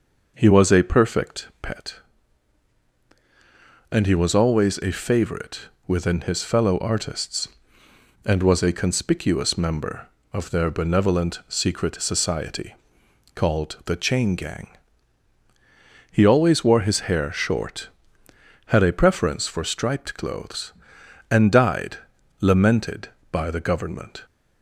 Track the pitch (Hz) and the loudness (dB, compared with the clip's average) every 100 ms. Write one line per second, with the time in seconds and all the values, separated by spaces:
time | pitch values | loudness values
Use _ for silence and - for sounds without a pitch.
0 | _ _ _ - 107 98 95 92 90 127 | _ _ _ 2 6 8 8 4 4 2
1 | 113 - - - - _ - - - - | 2 -2 -6 -12 -16 _ -12 -12 -16 -20
2 | _ _ _ _ _ _ _ _ _ _ | _ _ _ _ _ _ _ _ _ _
3 | _ _ _ _ _ _ _ _ _ 113 | _ _ _ _ _ _ _ _ _ -2
4 | 98 87 87 101 120 113 101 - - - | 2 2 2 4 4 4 2 0 -6 -6
5 | - 120 104 - - - - _ - 90 | 0 0 0 -4 -12 -16 -20 _ -4 -2
6 | 87 85 - 87 - 117 110 90 113 110 | 0 -2 -2 -6 -2 0 2 0 -2 -4
7 | - - - - - _ _ _ _ _ | -6 -10 -10 -10 -12 _ _ _ _ _
8 | _ _ - 95 92 87 90 85 92 - | _ _ -2 2 4 4 2 0 -2 -2
9 | - 170 - 76 76 - 82 78 50 50 | -2 -2 0 -2 -2 -2 -4 -4 -8 -10
10 | - _ _ 104 - 87 82 82 82 90 | -16 _ _ -10 -4 -2 -2 -2 0 0
11 | 98 87 85 - _ - 98 87 82 - | 2 0 -2 -6 _ -4 -4 -2 -6 -6
12 | - 87 - 82 - - - _ _ _ | -6 -4 -4 -6 -8 -10 -14 _ _ _
13 | _ _ _ - 87 78 76 - - 82 | _ _ _ -4 -2 -2 -6 -10 -8 -6
14 | - 127 110 90 78 - - _ _ _ | -2 -2 0 -2 -6 -12 -18 _ _ _
15 | _ _ _ _ _ _ _ _ _ - | _ _ _ _ _ _ _ _ _ -20
16 | _ - 101 135 165 156 117 113 101 - | _ 4 6 6 4 2 4 2 2 -4
17 | - 85 73 - - 62 - - - _ | -2 -2 -2 -6 -4 -4 -6 -12 -18 _
18 | _ _ - _ _ _ _ 110 92 - | _ _ -20 _ _ _ _ 2 2 4
19 | 180 - 82 69 - - - - 113 139 | 2 2 -4 -4 -8 -6 -8 -6 -4 -6
20 | - - - - - - - _ _ - | -10 -10 -10 -10 -12 -12 -14 _ _ -20
21 | - - _ 113 107 123 120 - - - | -20 -20 _ 4 6 6 4 -2 -8 -14
22 | - _ _ _ 95 95 104 117 - - | -20 _ _ _ 2 4 4 2 -2 -12
23 | - _ _ - 80 82 85 85 87 - | -16 _ _ -6 -4 -4 -4 -4 -4 -10
24 | - - - _ _ _ | -14 -18 -20 _ _ _